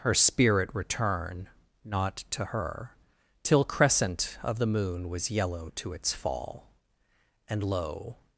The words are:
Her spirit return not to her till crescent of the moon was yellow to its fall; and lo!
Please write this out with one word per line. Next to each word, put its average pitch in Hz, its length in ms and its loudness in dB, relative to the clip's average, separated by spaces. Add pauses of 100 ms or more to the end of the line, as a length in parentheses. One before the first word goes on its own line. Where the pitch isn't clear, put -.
Her 113 140 2
spirit 104 580 4
return 92 720 -4 (380)
not 98 460 -2
to - 120 -4
her 104 500 -6 (520)
till 143 220 6
crescent - 760 2
of 120 160 -4
the 120 80 0
moon 95 440 -2
was 87 200 -4
yellow 90 460 -2
to - 160 -8
its - 220 -4
fall; - 580 -6 (800)
and 107 160 -2
lo! 87 540 -4 (180)